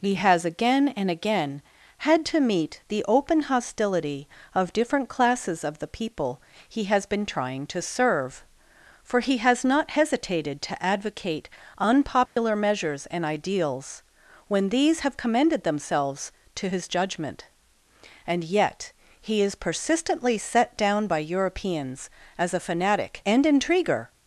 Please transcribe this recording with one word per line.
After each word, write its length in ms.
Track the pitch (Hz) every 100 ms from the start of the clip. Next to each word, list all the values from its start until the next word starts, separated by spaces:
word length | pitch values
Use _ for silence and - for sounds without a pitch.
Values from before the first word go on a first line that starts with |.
He 140 | 196
has 300 | 190 196 175
again 420 | 170 165 233 269 285
and 220 | - 190
again 500 | 170 208 208 143 139 _ _ - _
had 260 | 294 330
to 160 | 320 320
meet 400 | 254 185 156 - _
the 180 | 208 -
open 340 | 247 - 320
hostility 840 | 285 254 - - 208 180 147 139 143 - -
of 180 | 190 180
different 360 | 214 233 285 240
classes 540 | - 240 247 - 165
of 140 | 151 156
the 100 | 156
people 540 | - 226 - 135 127 _ - -
he 180 | 226
has 200 | 196 202
been 220 | 196 208 202
trying 400 | 156 127 131 147
to 160 | 180
serve, 600 | - - 254 165 131 - - _ _ _ - -
for 160 | - 247
he 180 | 240 262
has 260 | 247 247
not 280 | 254 285 -
hesitated 680 | 294 302 269 - 170 147 139
to 220 | - -
advocate 640 | 180 202 214 - 190 156 - - - -
unpopular 800 | 202 269 277 254 254 240 226 208
measures 520 | 208 208 160 143 -
and 160 | 175 156
ideals 760 | 156 180 196 156 131 - - _ _ - - _
when 220 | 202 196
these 300 | 240 294 320
have 180 | 277 -
commended 460 | 240 233 320 277
themselves 680 | 175 147 - 156 139 143 - _ _
to 160 | - 190
his 180 | 180 -
judgment, 600 | 175 190 - 151 - - _ _ _ _ _ - -
and 200 | - 175
yet 480 | 160 202 180 - - _ _ _
he 220 | - 214
is 140 | 202 -
persistently 840 | 180 160 - 320 - 339 247 214
set 380 | - 233 247 -
down 320 | 202 208 208
by 100 | 160
Europeans 880 | 156 180 190 185 196 165 131 127 - - - -
as 160 | 175
a 60 | 175
fanatic 600 | - 170 190 202 104 - -
and 180 | 233
intriguer! 680 | 302 285 - 359 320 120 113 _